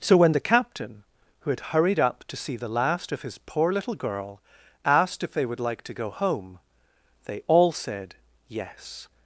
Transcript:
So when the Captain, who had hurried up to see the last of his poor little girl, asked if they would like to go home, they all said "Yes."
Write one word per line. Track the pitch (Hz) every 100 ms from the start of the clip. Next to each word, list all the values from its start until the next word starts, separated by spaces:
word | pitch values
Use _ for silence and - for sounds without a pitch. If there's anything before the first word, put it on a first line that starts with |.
So | - 185
when | 165
the | 147
Captain, | - 240 233 - 113 104 _ _ _ _
who | 151
had | 123
hurried | - 160 175 190
up | 127 - -
to |
see | - -
the | 117 117
last | 117 135 175 -
of | 135
his | 123 -
poor | - 151 165
little | 196 220
girl, | 185 120 101 98 101 _ _ _ _
asked | 143 147 180 -
if | 170
they | 160
would | 123 117
like | 120 117
to | -
go | 117 110
home, | - 196 131 92 90 _ _ _ _ _ _
they | - 104 -
all | 165 175
said | 156 - 101 95 - _ _ _
"Yes." | 107 - - - - - _